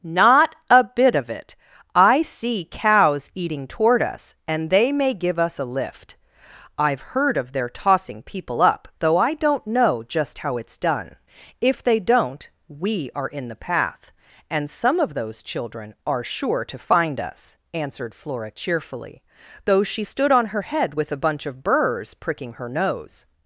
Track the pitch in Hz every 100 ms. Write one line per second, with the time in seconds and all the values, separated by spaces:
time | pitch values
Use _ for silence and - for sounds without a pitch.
0 | 165 170 214 269 320 - _ 254 226 -
1 | 262 160 120 107 - - _ _ _ 175
2 | 196 277 320 - 233 220 160 - 214 214
3 | 165 143 - 185 170 147 135 - 220 240
4 | 123 - - - - 156 160 185 254 285
5 | 269 202 175 165 170 - 127 131 113 -
6 | - - _ _ - - - - 147 139
7 | - 262 285 156 127 135 123 - 196 185
8 | - 107 - 196 - 123 175 - - _
9 | 160 170 240 311 302 277 214 240 226 120
10 | 113 160 147 - 147 123 113 - 170 135
11 | 92 - _ - - _ 262 262 247 226
12 | 185 240 131 147 - _ _ 143 196 214
13 | 131 139 135 143 120 110 - 170 98 -
14 | - _ _ _ _ 156 147 - 233 339
15 | 247 139 110 110 - 151 117 117 107 -
16 | - 131 120 - 269 143 - - - 180
17 | 165 135 90 - - - _ 165 147 -
18 | 120 - 151 127 110 - - 170 - 123
19 | 107 - _ _ - - - 190 202 -
20 | 208 - 285 254 226 214 - 311 175 147
21 | 151 143 160 151 147 131 185 277 196 110
22 | - - - 151 123 117 120 139 185 107
23 | - - - _